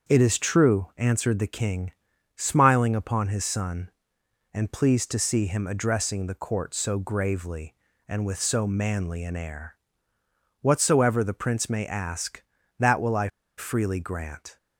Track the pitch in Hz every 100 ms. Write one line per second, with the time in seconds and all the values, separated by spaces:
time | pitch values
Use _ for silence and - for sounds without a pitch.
0 | _ 139 123 - - 170 143 98 95 -
1 | 120 117 123 104 104 - 110 92 90 _
2 | _ _ _ - - 151 135 127 117 110
3 | - 113 101 101 - 110 92 87 87 _
4 | _ _ _ _ _ 107 107 - 139 123
5 | - 113 - 117 101 104 92 101 113 113
6 | - 101 92 95 - 104 82 - - 101
7 | 92 104 98 95 87 82 78 _ _ _
8 | - 104 101 95 - 120 104 98 104 104
9 | 87 85 87 87 82 76 78 _ _ _
10 | _ _ _ _ _ _ 131 147 - 147
11 | 123 117 101 101 123 113 - 110 104 101
12 | 87 85 - - _ _ _ _ 123 113
13 | 117 110 101 _ _ - - 120 104 92
14 | 87 87 78 76 - - _